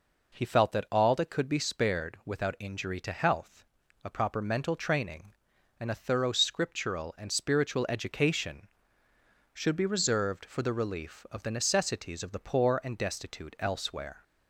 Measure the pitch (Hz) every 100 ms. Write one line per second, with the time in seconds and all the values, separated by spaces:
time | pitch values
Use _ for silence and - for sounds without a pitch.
0 | _ _ _ - 117 123 107 107 - 107
1 | 110 131 - - 135 147 - - 113 87
2 | 80 - - 98 98 - 98 95 95 92
3 | - 92 170 85 - - _ _ _ _
4 | 98 - 107 110 104 117 147 165 - 147
5 | 98 80 - _ _ _ _ _ 117 107
6 | - 127 127 - - - 170 - 113 87
7 | 80 - 104 - - 147 143 127 123 123
8 | - - 151 165 - 76 - _ _ _
9 | _ _ _ _ _ - 160 160 190 202
10 | 175 110 101 95 - - 123 117 107 90
11 | 78 - - 107 113 113 - 196 - 110
12 | - 85 92 104 - 131 123 127 127 113
13 | 98 - - - 78 - 101 92 - 80
14 | 71 - _ _